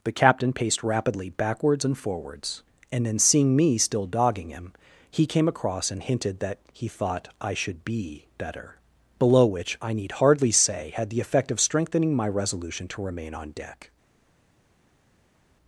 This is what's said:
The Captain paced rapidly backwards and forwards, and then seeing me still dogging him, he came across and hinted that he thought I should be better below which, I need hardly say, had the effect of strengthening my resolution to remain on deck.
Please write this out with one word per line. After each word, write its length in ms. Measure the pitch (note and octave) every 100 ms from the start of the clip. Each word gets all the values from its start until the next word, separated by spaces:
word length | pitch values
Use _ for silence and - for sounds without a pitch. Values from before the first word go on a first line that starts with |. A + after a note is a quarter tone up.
The 80 | -
Captain 400 | - C3+ C3 B2+
paced 320 | B2+ A2+ -
rapidly 460 | A2+ A2 B2 G2+ F#2
backwards 560 | - G#2+ A2+ D3+ C#3+
and 120 | C3+ C3+
forwards, 640 | G#2+ F2+ C#2 D2 - - _ _ _
and 140 | B2
then 140 | A#2 G#2+
seeing 360 | - D3+ C#3
me 220 | C3 E3 A2+
still 300 | - A2 F#2+
dogging 420 | A2 B2 G2+ E2
him, 240 | C#2+ F2+ _ _ _ _
he 180 | - D#3
came 200 | D#3+ D#3
across 440 | - G#2+ F#2 -
and 100 | F#2+
hinted 380 | G#2+ B2 G#2 F#2+
that 200 | G2 - _
he 140 | - A2+
thought 460 | - G2+ F#2+ - _
I 140 | G#2
should 320 | F#2+ - E2+
be 420 | G2 A2+ E2+ D2+ _ -
better 400 | E2 - - - _ _ _ _
below 280 | B2 B2+
which, 320 | A#2+ F#2 F2+ -
I 100 | A2+
need 220 | A2 G2
hardly 400 | - C3+ D3 C3
say, 400 | G#2+ - F2+ D#2
had 140 | - G#2+
the 100 | A#2
effect 320 | - C#3 -
of 80 | A2+
strengthening 560 | - D#3 E3 E3 D#3+
my 140 | C#3 G#2+
resolution 580 | G2+ G2 F#2 E2+ - F#2
to 160 | -
remain 320 | F#2+ F2 D#2+
on 160 | D#2 D#2
deck. 400 | D2+ D2+ - - _ _ _ _ _ _ _ _ _ _ _ _ _ _ _ _ _